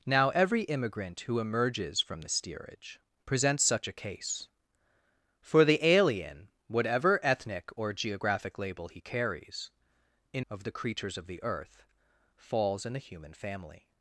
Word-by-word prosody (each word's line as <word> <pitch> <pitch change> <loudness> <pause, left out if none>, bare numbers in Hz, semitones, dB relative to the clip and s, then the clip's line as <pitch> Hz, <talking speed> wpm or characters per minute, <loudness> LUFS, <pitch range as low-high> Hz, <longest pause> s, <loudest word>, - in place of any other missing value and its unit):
Now 135 0 +6
every 190 +6 +3
immigrant 110 - -5
who 120 - -3
emerges 115 +2 0
from 80 - -11
the 75 - -15
steerage - - -5 0.3
presents 140 +2 +3
such - - +4
a - - -9
case. - - -6 0.9
For 160 0 +7
the 155 0 +5
alien, 105 - +4 0.2
whatever 120 - +3
ethnic 115 -8 -1
or 110 -2 -4
geographic 100 0 -2
label 90 -4 -7
he 85 - -18
carries, - - -5 0.6
in 130 -1 -3
of 105 -2 -11
the - - -7
creatures 100 -5 -5
of 90 - -13
the 90 -2 -12
earth, - - -7 0.5
falls 100 -3 -2
in 115 - -7
the 135 +1 -8
human 80 -4 -16
family. 90 0 -11
110 Hz, 145 wpm, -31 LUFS, 95-135 Hz, 0.9 s, For